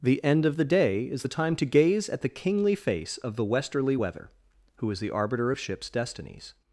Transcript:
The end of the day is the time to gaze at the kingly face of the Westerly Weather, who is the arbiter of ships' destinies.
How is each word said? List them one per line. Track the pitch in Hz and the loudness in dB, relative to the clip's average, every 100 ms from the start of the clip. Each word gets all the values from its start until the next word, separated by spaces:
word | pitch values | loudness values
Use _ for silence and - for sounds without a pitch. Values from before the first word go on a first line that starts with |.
The | 127 135 | 2 2
end | 147 156 | 4 4
of | 156 151 | 4 2
the | |
day | 143 180 131 98 | 2 4 4 2
is | 127 131 | -2 -4
the | 135 | -4
time | - 160 165 | -2 -2 0
to | 139 | 4
gaze | 147 165 208 202 | 6 6 2 -2
at | 143 | -4
the | 135 | -4
kingly | - 185 202 202 202 | -4 -2 2 2 0
face | - 87 80 - | -2 -2 -6 -8
of | 123 | -6
the | 110 | -4
Westerly | 104 123 143 143 135 | 0 0 0 -2 0
Weather, | 135 95 - - _ _ _ _ _ | 0 -2 -4 -18 _ _ _ _ _
who | 110 | -4
is | 98 | -2
the | 107 | -4
arbiter | 104 107 120 120 | -2 -2 0 -2
of | 135 | -2
ships' | - - - | -6 -8 -6
destinies. | 120 123 - 78 - - _ _ | -6 -6 -8 -14 -16 -20 _ _